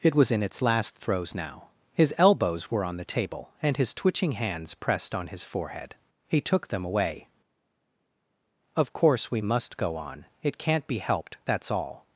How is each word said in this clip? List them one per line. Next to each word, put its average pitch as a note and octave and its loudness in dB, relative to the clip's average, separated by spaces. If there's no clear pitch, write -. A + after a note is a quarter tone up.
It D#3 2
was C#3+ 6
in G#2+ 2
its G2+ -4
last A#2 0
throes F#2 -2
now. - -10
His D3+ 4
elbows A2+ 4
were G#2 0
on F2+ -4
the F2 -8
table, - -4
and D3 0
his C3+ 0
twitching F3+ 0
hands F#2+ -6
pressed - -2
on F2+ -4
his F2 -6
forehead. - -8
He D3+ 2
took - 0
them F#2 -2
away. F2+ 0
"Of D3+ 2
course C#3 4
we A2+ 0
must A2+ 0
go E2+ -2
on. D2 -10
It D3 -2
can't D#3 -2
be A#2 -2
helped, - -2
that's - -2
all." E2+ -4